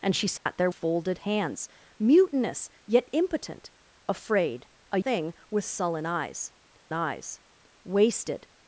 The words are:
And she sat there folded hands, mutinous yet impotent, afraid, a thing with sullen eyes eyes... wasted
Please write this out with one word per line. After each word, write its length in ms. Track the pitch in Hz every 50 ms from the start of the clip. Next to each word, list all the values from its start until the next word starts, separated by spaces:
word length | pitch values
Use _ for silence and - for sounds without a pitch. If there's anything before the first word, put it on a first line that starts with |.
And 140 | - 196 -
she 120 | - -
sat 300 | 190 - - _ - -
there 140 | - 180 180
folded 500 | 175 - - 165 165 170 165 185 180 -
hands, 500 | - 202 208 214 185 147 101 - - - - - - - - _
mutinous 720 | 214 226 294 359 381 - - 269 233 160 - - - - _ _ _
yet 200 | - 214 240 247 - -
impotent, 560 | 311 370 370 - - - - 156 - - - _ _ _ _ _ _ _ -
afraid, 580 | 196 - - - 220 202 175 143 117 123 - _ _ _ _ _
a 80 | - 190
thing 340 | 190 269 240 185 156 160 170 - - _
with 140 | 208 208 190
sullen 420 | - - - 185 175 170 156 156
eyes 460 | 165 175 165 147 78 - - - - _ _ _ _ _ _ _ _ 160
eyes... 480 | 165 165 147 123 - - - - - _ _ _ _ _ _ _ _ _
wasted 640 | 175 185 202 208 240 220 - - - 139 - - _ _ _ _